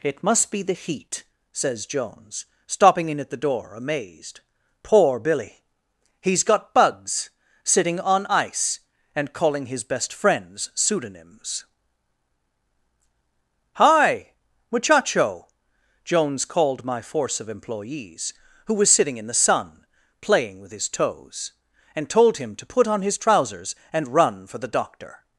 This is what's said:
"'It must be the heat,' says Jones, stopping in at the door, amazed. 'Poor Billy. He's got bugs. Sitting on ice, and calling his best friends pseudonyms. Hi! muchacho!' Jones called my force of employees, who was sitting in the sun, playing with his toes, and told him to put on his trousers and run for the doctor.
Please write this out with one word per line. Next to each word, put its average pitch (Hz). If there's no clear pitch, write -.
"'It 143
must 220
be 202
the 180
heat,' -
says 120
Jones, 107
stopping 175
in 147
at 147
the 131
door, 113
amazed. 113
'Poor 147
Billy. 120
He's 190
got -
bugs. 117
Sitting 170
on 190
ice, 165
and 147
calling 147
his 123
best -
friends 101
pseudonyms. 95
Hi! 240
muchacho!' 202
Jones 147
called 135
my 123
force 135
of 107
employees, 107
who 220
was 202
sitting 147
in 110
the 120
sun, 104
playing 113
with 95
his 101
toes, -
and 151
told 226
him 110
to -
put 247
on 214
his 190
trousers 117
and 147
run 117
for 120
the 123
doctor. -